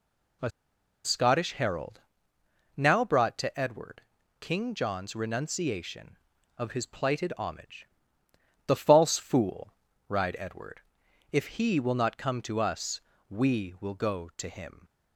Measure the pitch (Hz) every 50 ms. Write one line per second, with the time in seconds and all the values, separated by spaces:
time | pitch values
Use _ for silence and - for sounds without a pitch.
0 | _ _ _ _ _ _ _ _ - 117 - _ _ _ _ _ _ _ _ _
1 | - - - - 143 - 135 165 175 - - - 127 104 90 80 - - - -
2 | _ _ _ _ _ _ _ _ _ _ _ _ _ _ _ - 135 147 170 226
3 | 247 - 151 131 117 107 - - - 123 - 131 135 123 110 - - - - -
4 | _ _ _ _ _ _ _ _ - - 160 190 226 247 214 - 127 110 98 92
5 | 95 98 - 110 110 113 113 120 151 - - - 180 143 104 90 82 - - -
6 | - - - _ _ _ _ _ _ _ _ - 123 117 - 127 113 _ - -
7 | - 135 147 147 175 175 - - 107 85 80 78 - _ - - - _ _ _
8 | _ _ _ _ _ _ _ _ _ _ _ _ _ - 135 - - - 147 156
9 | 165 - - - - - - 131 107 92 - - - - _ _ _ _ _ _
10 | _ _ 101 98 95 90 90 - 95 90 - - - 50 - - _ _ _ _
11 | _ _ _ _ _ _ - 143 - - - - 226 233 196 147 120 123 123 123
12 | 113 113 - - - 139 123 120 - - 107 110 110 95 82 - - - - -
13 | _ _ _ _ _ _ 101 104 131 135 127 110 98 87 90 90 101 98 98 95
14 | 113 107 101 90 85 85 _ - - 87 - - 85 - - - - _ _ _
15 | _ _ _